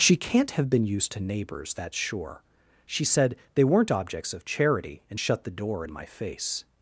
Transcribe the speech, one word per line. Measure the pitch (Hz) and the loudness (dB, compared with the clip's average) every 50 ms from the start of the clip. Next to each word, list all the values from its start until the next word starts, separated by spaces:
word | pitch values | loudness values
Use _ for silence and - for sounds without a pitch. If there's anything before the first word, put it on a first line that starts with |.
She | - - 180 | 6 6 4
can't | - - - - 240 277 - | 4 2 2 2 2 2 2
have | - - 143 | 0 -2 2
been | 131 131 120 110 | 2 4 2 2
used | 101 101 101 - - | 2 0 -2 -2 -4
to | - 107 | -4 -6
neighbors, | 95 95 101 104 101 - 78 71 73 - - | -4 -4 -4 -4 -6 -8 -10 -12 -10 -8 -8
that's | - 85 87 - | -8 -8 -8 -6
sure. | - - - 117 98 80 71 73 - _ _ _ _ _ _ _ _ _ | -6 -6 -4 -4 -6 -6 -8 -10 -16 _ _ _ _ _ _ _ _ _
She | - - - 156 | -8 -4 -2 0
said | - - 151 135 127 - - - _ _ | 2 4 4 4 4 2 0 -8 _ _
they | 147 135 | 4 6
weren't | 131 165 214 233 - | 6 6 4 4 4
objects | 120 98 90 - - 82 - - - | 2 -2 0 -4 -8 -8 -8 -8 -10
of | 87 _ | -10 _
charity, | - - - 147 151 139 95 - - 73 - _ _ | -8 0 2 2 4 2 0 -2 -8 -14 -14 _ _
and | 101 110 | -8 -4
shut | - - 120 - _ | 0 0 -2 -2 _
the | - | -10
door | 92 92 104 107 107 87 | -8 -6 -4 -4 -4 -4
in | 82 78 | -6 -8
my | 76 73 76 | -10 -12 -14
face." | - - - 113 92 73 - - - - - - _ _ _ | -14 -10 -8 -8 -8 -6 -8 -8 -8 -8 -8 -12 _ _ _